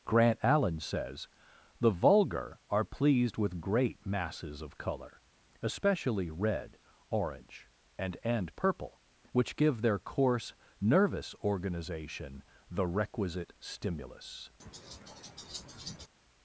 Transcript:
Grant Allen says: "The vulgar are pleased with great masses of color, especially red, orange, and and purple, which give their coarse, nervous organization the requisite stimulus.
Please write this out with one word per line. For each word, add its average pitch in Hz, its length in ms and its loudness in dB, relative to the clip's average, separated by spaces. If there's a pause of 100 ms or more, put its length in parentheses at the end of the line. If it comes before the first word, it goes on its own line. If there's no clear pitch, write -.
Grant 113 380 6
Allen 117 380 2
says: 69 480 -6 (520)
"The 117 120 6
vulgar 117 640 4 (140)
are 107 120 2
pleased 123 540 2
with 92 240 0
great 110 420 0
masses 80 600 -4
of 73 160 -12
color, - 420 -6 (400)
especially 113 680 0
red, 78 480 -2 (320)
orange, 76 580 -4 (300)
and 95 240 -4
and 113 320 -2
purple, - 440 -4 (320)
which - 240 2
give 139 280 2
their 107 160 4
coarse, - 560 0 (260)
nervous 120 600 2
organization 85 1000 -4 (260)
the 90 200 0
requisite 90 720 -2
stimulus. - 920 -8 (2000)